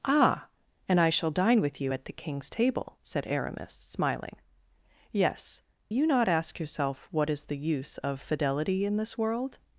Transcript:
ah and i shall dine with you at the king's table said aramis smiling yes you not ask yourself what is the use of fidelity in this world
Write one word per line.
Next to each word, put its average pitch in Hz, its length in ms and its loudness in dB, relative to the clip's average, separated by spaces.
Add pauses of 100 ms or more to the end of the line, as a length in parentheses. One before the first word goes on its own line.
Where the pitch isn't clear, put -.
ah 269 420 4 (420)
and 180 100 6
i 165 120 6
shall 160 180 0
dine 196 320 4
with 147 180 -2
you 135 140 0
at 131 140 -4
the - 80 -10
king's 143 360 -8
table - 540 -2
said - 240 -4
aramis - 460 -4
smiling - 640 -4 (760)
yes - 500 -2 (260)
you 277 200 2
not 247 200 4
ask 165 300 0
yourself 143 540 -4
what 151 180 2
is 147 160 -2
the 143 120 -4
use 143 400 -2
of 139 220 -4
fidelity 151 640 0
in 202 120 0
this 214 220 -4
world 233 420 -4 (180)